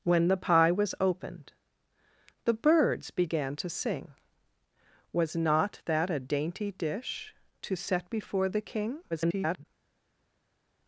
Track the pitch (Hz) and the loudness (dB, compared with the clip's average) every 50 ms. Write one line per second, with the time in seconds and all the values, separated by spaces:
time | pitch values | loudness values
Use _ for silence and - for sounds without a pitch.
0 | _ 175 175 170 170 175 190 185 - - 175 165 165 165 175 202 208 196 - - | _ 2 4 4 4 4 2 0 2 4 4 6 6 4 4 2 0 -2 -2 0
1 | 190 190 175 185 - - 113 - 143 - _ _ _ _ _ _ _ _ _ _ | 0 0 0 -2 -8 -12 -12 -12 -16 -20 _ _ _ _ _ _ _ _ _ _
2 | _ _ _ _ _ - _ _ _ - 226 220 - 302 330 330 240 156 127 139 | _ _ _ _ _ -20 _ _ _ -2 -2 2 4 4 6 6 4 2 0 -2
3 | 143 - _ - 180 165 - 156 139 135 143 - - 175 - - - 233 175 139 | -6 -6 _ -2 0 0 0 -2 -2 -2 -4 -6 -6 -8 -8 -6 -4 -4 -4 -4
4 | - - 135 _ _ _ _ _ _ _ _ _ _ _ _ _ _ _ _ _ | -8 -14 -20 _ _ _ _ _ _ _ _ _ _ _ _ _ _ _ _ _
5 | _ _ - 175 170 156 - 165 165 160 151 156 180 208 - - _ - 160 156 | _ _ 0 0 0 0 0 0 2 4 4 4 2 0 -4 -8 _ 0 0 0
6 | 165 190 170 139 131 135 147 143 151 165 170 - 214 202 190 - 170 151 156 226 | 2 0 -2 -4 -2 -2 -2 0 0 -2 -4 -4 -6 -6 -4 -4 -4 -4 -4 -4
7 | - - - - - - _ _ _ _ _ _ - - 190 175 - - 190 175 | -6 -8 -10 -10 -12 -14 _ _ _ _ _ _ -6 -6 -6 -6 -2 -2 -2 -2
8 | - _ - 220 - - - 190 190 190 185 214 208 - - 214 208 220 269 320 | -2 _ -6 -6 -4 -2 -2 0 0 0 -2 -4 -6 -4 -6 -4 -4 -4 -6 -8
9 | - _ 170 160 - 170 170 196 190 208 185 - 139 _ _ _ _ _ _ _ | -6 _ -4 0 0 0 0 0 -2 -2 -4 -4 -10 _ _ _ _ _ _ _
10 | _ _ _ _ _ _ _ _ _ _ _ _ _ _ _ _ _ | _ _ _ _ _ _ _ _ _ _ _ _ _ _ _ _ _